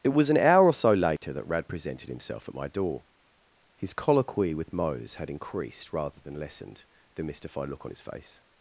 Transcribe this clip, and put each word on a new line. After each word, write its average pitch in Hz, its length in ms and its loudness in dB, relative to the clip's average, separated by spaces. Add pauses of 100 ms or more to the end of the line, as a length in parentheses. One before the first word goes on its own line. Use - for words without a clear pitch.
It 143 60 4
was 143 220 4
an 151 60 6
hour 180 280 8
or 165 80 8
so 113 200 6
later 82 380 2
that 65 160 -6
Rad 82 200 -2
presented 76 420 -8
himself 60 400 -8
at - 60 -14
my 69 120 -6
door. 80 360 -2 (760)
His - 160 -6
colloquy 104 600 2
with 78 180 -6
Mose 73 420 -4
had 80 140 -8
increased - 640 -8
rather 73 260 -4
than 71 200 -12
lessened - 460 -10 (300)
the 80 100 -6
mystified 71 420 -8
look 69 180 -10
on - 60 -8
his - 120 -12
face. - 400 -14 (200)